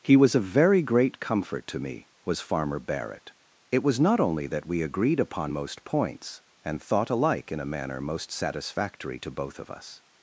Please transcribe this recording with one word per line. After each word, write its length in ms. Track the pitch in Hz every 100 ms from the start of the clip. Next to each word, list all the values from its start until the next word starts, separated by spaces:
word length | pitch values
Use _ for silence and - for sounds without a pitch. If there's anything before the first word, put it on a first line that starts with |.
He 140 | - 139
was 160 | 135
a 60 | 131
very 420 | 95 110 175 196
great 380 | 139 117 131 -
comfort 480 | - 107 92 65 -
to 120 | 71
me, 280 | 67 57 - _
was 160 | - 82
Farmer 380 | - 85 76 71
Barrett. 540 | 64 69 55 50 - _ _ _ _
It 120 | 127
was 160 | 135 120
not 200 | 170 233
only 280 | 113 80 71
that 180 | 78
we 160 | 76 87
agreed 380 | 78 92 120 156
upon 340 | 117 - 76
most 320 | 73 71 -
points, 580 | - 151 95 - - - _ _
and 180 | - 76
thought 280 | - 104 113
alike 420 | 120 156 92 -
in 80 | 78
a 60 |
manner 360 | 71 73 67 65
most 300 | 71 80 -
satisfactory 880 | - 78 71 - - 101 - 71 64
to 120 | -
both 280 | 67 69 -
of 100 | -
us. 320 | - - - _ _